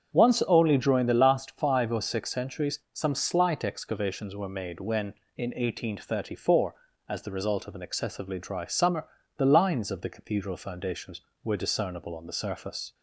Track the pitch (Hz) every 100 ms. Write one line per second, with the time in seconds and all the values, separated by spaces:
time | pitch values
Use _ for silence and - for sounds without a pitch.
0 | _ 147 240 233 - 170 165 139 139 127
1 | 120 117 131 131 - _ 147 131 117 113
2 | - 113 - - 131 - 147 - _ -
3 | 151 135 - 175 180 151 107 - - 104
4 | 101 - 101 101 98 98 90 85 98 110
5 | 104 - _ - 123 127 120 - 117 101
6 | - 107 - 101 - 170 92 - _ _
7 | - 101 - 95 101 101 - 92 87 -
8 | 110 - 95 92 - 95 87 - 175 170
9 | - _ _ - 135 151 190 143 101 95
10 | - - - 104 95 87 - 90 95 90
11 | - 87 _ _ 113 104 98 - 95 87
12 | 87 82 82 - 101 95 95 - - _